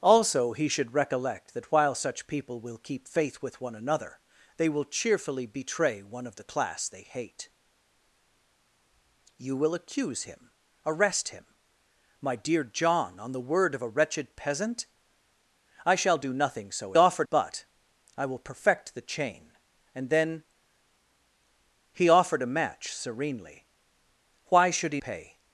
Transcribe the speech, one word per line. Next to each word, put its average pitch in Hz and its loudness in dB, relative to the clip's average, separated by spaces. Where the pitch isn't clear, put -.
Also 185 6
he 151 -2
should 123 -2
recollect 127 -2
that - -6
while 151 4
such - -6
people 127 -6
will 117 -10
keep - -10
faith 151 -2
with 123 -8
one 123 -8
another, 113 -4
they 165 4
will 147 0
cheerfully 147 -2
betray 127 -2
one 120 -12
of 110 -14
the 104 -18
class 107 -4
they 98 -14
hate." - -12
"You 131 -6
will 156 2
accuse 170 -4
him, - -16
arrest 175 2
him?" - -16
"My 135 -2
dear 151 0
John, 131 -2
on 113 -10
the 127 -6
word 165 2
of 120 -8
a 120 -4
wretched 143 -2
peasant? 196 -4
I 180 6
shall 180 2
do 131 -4
nothing 127 -2
so 98 -8
offered. 165 6
But, - -2
I 135 -4
will 131 -6
perfect - -2
the 123 -10
chain, - -8
and 131 -8
then" 160 2
He 175 4
offered 165 6
a 123 -4
match - -4
serenely. 117 -10
"Why 180 6
should 156 -2
he 143 -4
pay? 92 -12